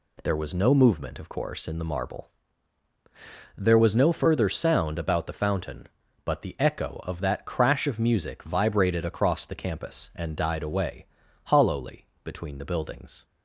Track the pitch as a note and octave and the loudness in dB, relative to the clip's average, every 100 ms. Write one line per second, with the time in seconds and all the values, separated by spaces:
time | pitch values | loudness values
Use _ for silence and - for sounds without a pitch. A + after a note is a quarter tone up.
0 | _ - F2 D#2 D#2 F2 G#2 C#3 B2+ E2 | _ -6 -2 -2 -2 0 4 6 6 4
1 | C2+ - F2+ - G#1 - - D#2+ D#2+ C#2 | -6 -10 -8 -6 -6 -6 -6 -4 -4 -4
2 | A#1+ - - _ _ _ _ _ _ _ | -4 -10 -16 _ _ _ _ _ _ _
3 | _ - - - - - G2+ A2+ A2+ G#2+ | _ -20 -20 -20 -20 0 4 6 6 6
4 | D3+ E3 E3 D3+ G2+ - E3 C#3+ D#2+ D#2 | 4 4 2 4 2 2 2 2 0 -2
5 | D#2+ F2 - - G#2 G2 E2+ - - _ | 0 0 -2 -2 0 0 -4 -12 -16 _
6 | _ _ - D#2+ F#2 - D3 - C#2+ - | _ _ -6 -4 -6 0 -2 0 -6 -6
7 | - F2 F#2+ G2 - - B2 C#3+ D3 G#2+ | -8 -2 -2 -2 -6 0 2 2 -2 0
8 | A#2 A2 D2+ C2+ D#2+ F2 G#2+ G#2 F#2 E2+ | 2 2 0 -10 -4 0 2 4 2 2
9 | E2 - F#2+ E2 - - F#2 D#2+ - - | -4 0 0 0 -6 -8 -6 -6 -8 -10
10 | - - E2 D2+ D#2+ D#2+ D#2 F2+ D#2+ - | -12 -6 -6 -2 -2 -2 -2 -2 -4 -6
11 | - _ _ _ - D3 G#2+ C#2+ B1+ - | -20 _ _ _ 2 4 4 0 -6 -14
12 | _ _ D#2+ - D#2 C#2+ C2+ E2+ D#2 - | _ _ -12 -10 -10 -8 -4 -2 -4 -10
13 | - - _ _ | -14 -18 _ _